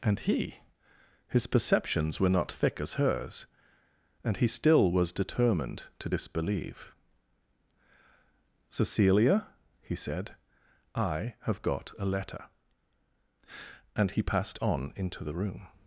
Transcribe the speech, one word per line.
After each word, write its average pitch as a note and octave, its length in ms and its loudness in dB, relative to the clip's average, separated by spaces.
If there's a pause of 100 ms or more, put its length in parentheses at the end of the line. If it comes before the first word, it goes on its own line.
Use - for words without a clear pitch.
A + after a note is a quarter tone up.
And G2+ 160 2
he! - 360 -2 (720)
His - 200 2
perceptions E2+ 720 0
were F#2 100 4
not F#2 220 2
thick - 300 -2
as D2+ 120 0
hers, C#2 520 -2 (800)
and G#2 140 0
he B2 100 2
still B2+ 440 4
was F2+ 200 2
determined F#2 720 0 (160)
to - 100 -8
disbelieve. E2+ 880 -4 (1700)
"Cecilia!" A2 800 4 (340)
he - 140 -6
said, E2+ 400 -4 (600)
"I F#2+ 460 -4
have - 200 -4
got - 380 -4
a G2+ 60 -4
letter." F#2+ 400 -4 (1500)
And G2+ 160 2
he G#2+ 120 0
passed - 380 -2
on D2 340 -2
into F#2 280 -6
the D2+ 100 -6
room. G2 340 -6 (180)